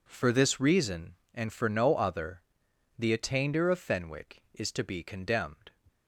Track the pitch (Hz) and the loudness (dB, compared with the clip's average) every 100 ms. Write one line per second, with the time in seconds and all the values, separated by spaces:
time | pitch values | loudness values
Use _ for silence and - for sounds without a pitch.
0 | _ - 127 117 139 - 135 185 120 85 | _ 0 2 4 4 4 4 4 2 -6
1 | 82 87 _ - 110 - 113 107 123 156 | -8 -18 _ -6 -6 -2 0 4 4 4
2 | 98 87 80 92 _ _ _ _ _ - | 0 -2 -8 -10 _ _ _ _ _ -2
3 | 113 110 - 131 139 151 175 180 - 95 | 0 0 0 -2 0 0 0 0 0 -2
4 | 82 76 - - _ - 110 - 110 92 | -2 -12 -14 -20 _ -8 -4 -4 -4 -6
5 | - 98 92 113 73 76 - _ _ _ | -6 -10 -2 -2 -2 -10 -20 _ _ _